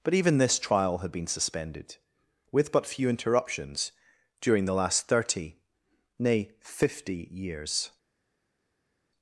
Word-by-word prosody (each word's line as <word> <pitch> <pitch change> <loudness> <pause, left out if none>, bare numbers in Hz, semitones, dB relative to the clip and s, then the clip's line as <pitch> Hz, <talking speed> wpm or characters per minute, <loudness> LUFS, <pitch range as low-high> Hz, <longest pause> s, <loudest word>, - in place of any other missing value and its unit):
But 160 - 0
even 175 -5 +5
this 130 -2 +5
trial 95 -2 +1
had 95 -3 -7
been 85 -2 -7
suspended, 80 -2 -3 0.5
with 145 +3 +2
but - - +3
few 135 -3 -1
interruptions, 115 - -1 0.5
during 110 -5 +3
the 95 0 0
last 95 -2 +2
thirty, 95 -9 +1 0.6
nay, 115 -3 +1
fifty 145 - -3
years. 75 -5 -4
100 Hz, 115 wpm, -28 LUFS, 85-125 Hz, 0.6 s, even